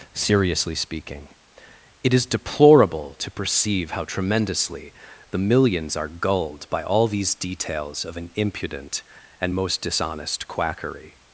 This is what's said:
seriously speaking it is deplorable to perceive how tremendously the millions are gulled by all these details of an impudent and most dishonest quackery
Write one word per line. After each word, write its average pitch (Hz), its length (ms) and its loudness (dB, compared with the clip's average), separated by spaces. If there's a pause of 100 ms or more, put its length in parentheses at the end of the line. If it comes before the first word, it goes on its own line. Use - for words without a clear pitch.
(120)
seriously 90 600 0
speaking 76 540 -10 (720)
it 120 100 4
is 123 120 2
deplorable 101 880 6
to - 160 -10
perceive 95 600 -2
how 87 140 -6
tremendously 95 880 -2 (380)
the 95 60 -4
millions 98 580 2
are 78 140 -4
gulled 82 600 -2
by 80 140 -2
all 104 240 2
these 101 280 -2
details 78 680 -6
of 85 140 -10
an 85 180 -10
impudent 76 680 -6 (360)
and 90 160 -2
most 92 280 -2
dishonest 80 680 -6
quackery 80 720 -6 (140)